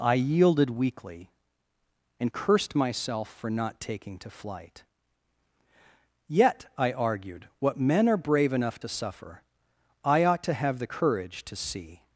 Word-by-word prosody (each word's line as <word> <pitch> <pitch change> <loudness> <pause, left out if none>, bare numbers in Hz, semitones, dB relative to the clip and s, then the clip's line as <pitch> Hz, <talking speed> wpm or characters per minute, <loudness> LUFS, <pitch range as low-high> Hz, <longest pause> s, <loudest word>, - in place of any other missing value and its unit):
I 120 0 +4
yielded 145 +2 +4
weakly, 115 -8 -5 0.9
and 120 -1 -2
cursed 205 -4 +2
myself 120 -5 -1
for 115 - -9
not 110 -1 -4
taking 100 -3 -9
to - - -14
flight. - - -14 1.4
Yet, - - +4
I 125 -2 +1
argued, 100 -8 -4
what 140 0 0
men 160 - +4
are 220 - +4
brave 145 -4 +2
enough 120 -3 -2
to - - -11
suffer - - -8 0.6
I 150 +4 +5
ought 175 0 +3
to 170 - 0
have 140 -3 -2
the 120 - -5
courage 90 -5 -2
to - - -11
see... 85 -3 -6
125 Hz, 145 wpm, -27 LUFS, 110-145 Hz, 1.4 s, I